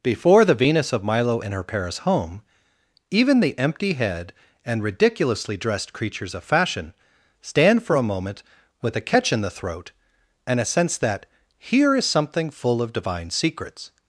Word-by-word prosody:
Before 175 - +6
the 180 - +5
Venus 145 +2 +2
of 115 -5 -1
Milo 115 +2 0
in 100 - -8
her 95 -1 -5
Paris 90 -4 -5
home, 110 - -2 0.7
even 250 +6 +4
the 230 - 0
empty 165 +9 -1
head 100 - -4 0.3
and 115 -2 -3
ridiculously 115 - 0
dressed 105 -4 -4
creatures 100 -4 -7
of - - -10
fashion - - 0 0.5
stand 205 +10 +4
for 230 - 0
a 135 - +3
moment 100 -2 -5 0.4
with - - -4
a - - -2
catch - - +2
in - - 0
the - - -4
throat - - -10 0.5
and 125 -1 0
a 115 - -1
sense 170 +3 +1
that - - -3 0.3
here 275 +3 +3
is 250 -4 +2
something 155 0 0
full 120 -4 -2
of 115 -1 -6
divine 85 -2 -6
secrets. 160 - -4
125 Hz, 170 wpm, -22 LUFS, 105-175 Hz, 0.7 s, Before